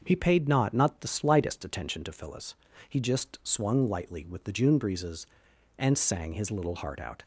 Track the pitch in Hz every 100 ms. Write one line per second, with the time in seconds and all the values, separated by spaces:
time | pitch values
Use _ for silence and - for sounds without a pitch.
0 | - 185 175 175 143 139 104 117 147 _
1 | - - 147 151 - - 90 - 82 82
2 | 80 - 76 - - - _ - - 139
3 | 120 131 - - - - 101 131 123 90
4 | - 85 80 90 - 95 131 151 107 90
5 | 90 82 - _ _ _ _ - 135 139
6 | - 90 80 82 104 104 85 87 78 67
7 | 58 -